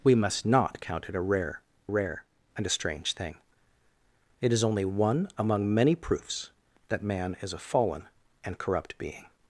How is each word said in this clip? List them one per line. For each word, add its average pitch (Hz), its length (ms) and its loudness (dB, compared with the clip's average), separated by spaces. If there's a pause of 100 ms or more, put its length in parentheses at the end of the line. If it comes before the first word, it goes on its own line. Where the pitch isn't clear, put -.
We 127 120 8
must 104 300 0
not 120 360 2
count - 280 -6
it 95 60 -8
a 90 60 0
rare 92 400 0 (240)
rare 101 380 -2 (320)
and 104 100 -4
a 92 40 -4
strange 80 440 -4
thing. 85 200 -8 (1040)
It 123 120 2
is 113 100 4
only 110 220 2
one 107 440 2 (100)
among 104 340 2
many 123 240 4
proofs - 540 -6 (380)
that 101 140 -4
man 92 380 -4
is 92 120 -8
a 82 60 -10
fallen 98 460 -2 (400)
and 90 140 -8
corrupt - 400 -4
being. - 260 -12 (240)